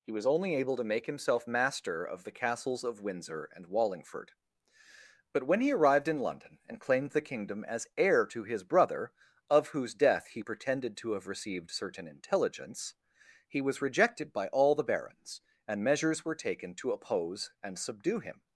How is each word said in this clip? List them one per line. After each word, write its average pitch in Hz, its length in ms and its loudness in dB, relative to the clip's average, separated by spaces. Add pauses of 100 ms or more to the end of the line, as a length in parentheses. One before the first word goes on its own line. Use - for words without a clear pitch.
He - 80 -10
was 107 140 -4
only 165 300 2
able 131 220 0
to 123 60 -2
make 110 220 0
himself 131 420 0
master 120 560 0
of 92 200 -8
the - 80 -10
castles 123 520 -2
of 117 180 -4
Windsor 80 440 -6 (100)
and 87 120 -16
Wallingford; 95 640 -2 (1000)
but 135 120 0
when 175 180 2
he 277 100 2
arrived 143 360 6
in 160 100 0
London, 90 400 -6 (100)
and - 140 -14
claimed 139 300 0
the 151 100 2
kingdom 104 440 -8
as 117 200 -6 (100)
heir 156 300 6
to 113 180 -8
his 104 200 -4
brother, 120 500 2 (340)
of 147 200 6
whose 127 260 -4
death 110 360 4
he 113 120 -8
pretended 120 600 -4
to 113 160 -2
have 95 120 -6
received 92 460 -8
certain 92 360 -8
intelligence 90 840 -4 (560)
he 139 140 -4
was 135 180 -2
rejected 143 540 0
by 98 140 -2
all 139 260 6
the 143 80 -2
barons, - 580 -4 (260)
and 104 160 -2
measures 147 400 2
were 160 120 -4
taken 90 400 -6
to 123 160 -4
oppose 95 640 -4 (100)
and 98 160 -10
subdue 131 400 -4
him. 110 240 -14 (120)